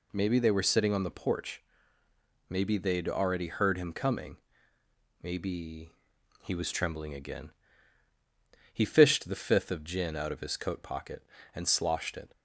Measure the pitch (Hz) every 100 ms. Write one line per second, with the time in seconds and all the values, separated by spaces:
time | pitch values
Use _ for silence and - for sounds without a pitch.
0 | _ 98 104 123 117 98 - 113 104 101
1 | 90 - - 107 - - _ _ _ _
2 | _ _ _ _ _ 92 98 104 92 90
3 | 85 - 95 92 87 - 101 87 87 -
4 | 135 120 69 - _ _ _ _ _ _
5 | _ _ 87 90 95 90 82 80 80 _
6 | _ _ _ _ - 87 87 - 85 78
7 | 78 71 69 69 73 _ _ _ _ _
8 | _ _ _ _ _ - - - 110 -
9 | 139 - - 92 - 104 - 85 78 92
10 | 85 76 76 73 76 - - 82 - 69
11 | - - _ - - 87 87 - 85 80
12 | - - 76 _